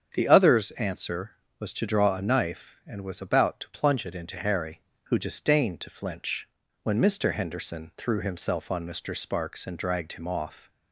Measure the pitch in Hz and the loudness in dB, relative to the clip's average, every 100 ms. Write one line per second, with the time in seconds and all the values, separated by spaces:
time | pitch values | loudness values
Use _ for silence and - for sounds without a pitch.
0 | _ - 120 165 185 117 - - 101 92 | _ -2 6 8 8 6 2 -4 -4 -2
1 | - 87 101 _ _ _ 101 - 104 107 | -4 -4 -6 _ _ _ -8 -4 0 4
2 | 101 92 98 127 85 87 - - - 104 | 4 2 0 0 0 -6 -16 -20 -12 -8
3 | 95 92 95 135 101 - - - 143 135 | -6 -6 2 4 4 0 -16 0 0 0
4 | 92 87 85 90 107 98 80 80 _ _ | -4 -8 -10 -4 0 0 -2 -10 _ _
5 | _ 110 87 - - 151 117 85 - - | _ 0 0 -2 2 4 2 -4 -12 -8
6 | 95 80 - - - _ _ _ 113 104 | -8 -6 -6 -8 -10 _ _ _ -2 2
7 | 190 - 98 98 87 87 - 82 80 - | 2 2 0 0 -4 -4 -6 -6 -10 -8
8 | - 104 92 87 - 85 - 90 85 85 | -4 -2 -2 -4 -2 -4 -4 -6 -4 -8
9 | - 90 - 90 80 - - 87 90 90 | -6 -6 -4 -4 -4 -6 -8 -6 -4 -4
10 | 80 - 87 87 78 - - _ _ | -6 -10 -6 -4 -6 -10 -20 _ _